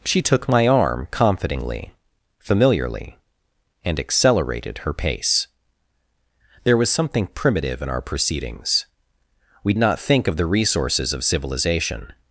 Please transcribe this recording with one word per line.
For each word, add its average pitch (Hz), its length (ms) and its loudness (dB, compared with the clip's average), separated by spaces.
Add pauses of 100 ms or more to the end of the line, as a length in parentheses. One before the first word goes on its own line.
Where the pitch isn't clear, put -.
She - 180 0
took - 280 2
my 120 180 6
arm 80 440 2
confidingly, 69 800 0 (460)
familiarly, 90 760 0 (680)
and 82 140 -2
accelerated 62 800 0
her - 140 -4
pace. - 540 -2 (1160)
There 120 140 4
was 117 120 2
something 135 380 0
primitive 69 540 -2
in 69 80 -6
our 64 120 -4
proceedings. - 840 -4 (800)
We 101 140 2
not 110 220 2
think 135 280 2
of 85 80 -2
the 85 100 0
resources 82 680 0
of 67 120 -6
civilization. 69 880 -4 (180)